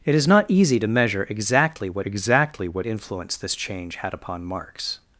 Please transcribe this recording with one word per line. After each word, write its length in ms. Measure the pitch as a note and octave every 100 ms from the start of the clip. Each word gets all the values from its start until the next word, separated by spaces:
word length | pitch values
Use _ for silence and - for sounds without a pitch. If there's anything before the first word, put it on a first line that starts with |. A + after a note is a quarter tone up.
It 120 | -
is 120 | D3+ C#3+
not 220 | G#3 G#3
easy 300 | F#3+ F3+ A#2+
to 80 | G#2+
measure 400 | A#2+ A#2 G2 G2
exactly 580 | G#2+ G#2 B2+ D#3 - F#2+
what 200 | F#2+
exactly 600 | G2 G2+ G2+ B2+ D3 - F2+
what 220 | F#2 G2+
influence 500 | G2 - F#2+ F2 -
this 180 | G2
change 420 | - - F#2+ F2 -
had 180 | F#2+
upon 300 | F2+ - F2
Marx. 560 | F2 F#2 - - - - _